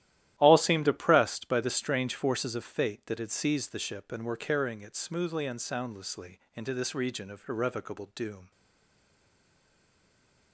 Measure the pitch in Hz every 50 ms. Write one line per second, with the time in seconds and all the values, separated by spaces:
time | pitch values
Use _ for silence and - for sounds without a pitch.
0 | _ _ _ _ _ _ _ _ 147 147 160 156 - - 170 156 147 147 127 -
1 | - - 170 143 113 - - - - _ 127 120 117 127 - - - - 139 127
2 | 127 127 - - - 135 127 - - 127 110 120 - - - - 139 110 104 -
3 | _ - 113 107 117 104 - - - 147 151 139 120 - - 104 - - 104 98
4 | - - 127 110 113 117 117 - - - 151 143 139 123 113 107 101 107 - -
5 | - - 165 170 175 165 160 160 147 135 120 117 - - 139 123 127 120 107 98
6 | 95 - - - 90 90 92 _ _ _ _ 120 113 131 131 123 127 - - 139
7 | 127 127 117 - 101 95 101 98 - - 123 107 123 127 - 107 - - 101 -
8 | 101 98 _ - 117 107 101 95 92 - _ _ _ _ _ _ _ _ _ _
9 | _ _ _ _ _ _ _ _ _ _ _ _ _ _ _ _ _ _ _ _
10 | _ _ _ _ _ _ _ _ _ _